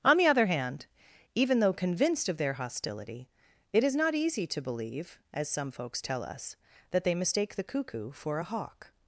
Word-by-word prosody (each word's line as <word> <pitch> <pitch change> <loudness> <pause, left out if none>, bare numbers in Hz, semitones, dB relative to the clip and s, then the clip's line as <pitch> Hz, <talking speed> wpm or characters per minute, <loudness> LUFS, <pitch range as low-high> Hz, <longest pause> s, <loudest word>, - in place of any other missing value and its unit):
On 290 +4 +9
the 360 - +7
other 260 -8 +7
hand, 135 -8 -2 0.5
even 260 +1 +4
though 200 -3 +5
convinced 185 - +1
of 180 -4 -1
their 145 -3 0
hostility, 120 -2 -7 0.4
it 220 +4 +5
is 280 0 +3
not 315 +1 +3
easy 305 - 0
to 150 - -3
believe, 125 +4 -7
as 150 +1 -3
some 145 -2 -2
folks 120 -2 -6
tell - - -3
us, - - -9 0.3
that 180 0 +1
they 180 -1 +2
mistake 195 +4 +1
the 195 - -3
cuckoo 155 - -5
for 150 +1 -4
a 165 - -2
hawk. 220 +6 -8
175 Hz, 190 wpm, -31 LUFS, -, 0.5 s, On